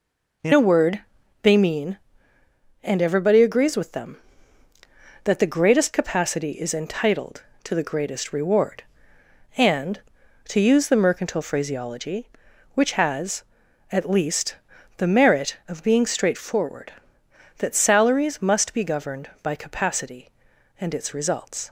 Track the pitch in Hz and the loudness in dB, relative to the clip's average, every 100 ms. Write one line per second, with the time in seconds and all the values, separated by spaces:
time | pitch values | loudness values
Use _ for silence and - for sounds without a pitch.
0 | _ _ _ _ 160 294 214 165 160 202 | _ _ _ _ 2 4 6 4 4 0
1 | _ _ _ _ 208 208 185 151 147 196 | _ _ _ _ 4 6 4 0 -8 -12
2 | _ _ _ _ _ _ _ _ - 185 | _ _ _ _ _ _ _ _ -4 0
3 | 175 190 190 220 233 240 294 233 165 135 | 2 2 6 6 6 4 0 -2 -6 -10
4 | 117 - _ _ _ _ _ _ _ _ | -12 -18 _ _ _ _ _ _ _ _
5 | - - - 208 175 165 180 254 311 - | -20 -8 -2 0 0 2 4 4 2 -2
6 | - 185 175 165 151 - 156 160 160 - | -2 -2 -2 -4 -8 -8 -6 -6 -8 -2
7 | 220 160 - - _ _ - 165 151 156 | -2 -2 -6 -18 _ _ -6 -4 -2 -4
8 | 143 131 - 147 156 208 151 - _ _ | -4 -6 -8 -6 0 2 0 -6 _ _
9 | _ _ _ _ - - 240 147 151 214 | _ _ _ _ -12 0 2 2 -4 -8
10 | _ _ _ _ - 214 214 285 285 233 | _ _ _ _ -4 0 4 4 4 2
11 | 185 175 180 165 - 143 143 131 120 123 | 2 0 -6 -6 -4 -4 -4 -6 -8 -10
12 | 147 202 - _ - _ _ - 277 - | -8 -10 -12 _ -20 _ _ -2 0 2
13 | 160 135 185 - _ _ _ _ _ 190 | 0 0 -8 -10 _ _ _ _ _ -4
14 | 175 196 151 - - - _ - _ - | 0 0 0 -4 -6 -10 _ -20 _ -4
15 | 175 214 269 147 139 - - 165 220 226 | 0 4 4 4 -2 -10 -16 -6 0 2
16 | 233 - 180 - - 214 151 - - - | 0 0 -2 -2 -6 -4 -4 -8 -20 -20
17 | _ _ _ _ - _ 185 - - 208 | _ _ _ _ -20 _ -6 -2 2 4
18 | 233 262 302 - 190 208 - 233 180 147 | 4 2 -2 -2 0 0 0 -4 -4 -6
19 | 143 135 139 _ 151 147 - - 190 - | -6 -12 -14 _ -8 -8 -10 -6 -4 -4
20 | 139 123 - _ _ _ _ _ 175 151 | -10 -16 -20 _ _ _ _ _ -8 -6
21 | - 143 147 139 - - - | -8 -6 -4 -4 -6 -14 -12